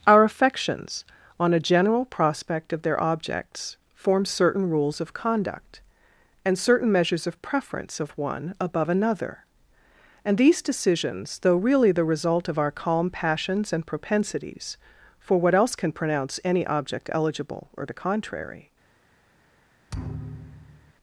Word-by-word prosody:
Our 210 +1 +11
affections, 260 +5 0 0.3
on 175 0 +3
a 170 - +4
general 190 - +4
prospect 160 - -2
of 165 - -3
their 160 -2 0
objects, 160 0 -4 0.2
form 195 0 +2
certain 185 -1 +2
rules 150 0 0
of 165 - -6
conduct, 225 -3 -4 0.6
and 190 -1 +2
certain 240 +3 +4
measures 175 -2 +2
of 170 0 -6
preference 280 - -5
of 155 -2 -7
one 150 +4 -5
above 170 -3 -1
another: 210 +5 0 0.9
and 205 0 +1
these 325 +8 +6
decisions, 170 - -1
though 180 -2 +4
really 240 +2 +5
the 170 -2 +2
result 165 +2 0
of 165 -2 -3
our 145 -1 +1
calm 165 +3 -1
passions 185 +6 -2
and 165 -1 -2
propensities, 210 +7 -4 0.4
(for 185 -3 +1
what 175 0 +4
else 215 +6 +5
can 170 -6 -2
pronounce 150 -4 -3
any 180 -1 +1
object 145 -2 -4
eligible 155 -2 -3
or - - -7
the - - -10
contrary?) 200 +4 -6
175 Hz, 135 wpm, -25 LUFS, 160-205 Hz, 0.9 s, Our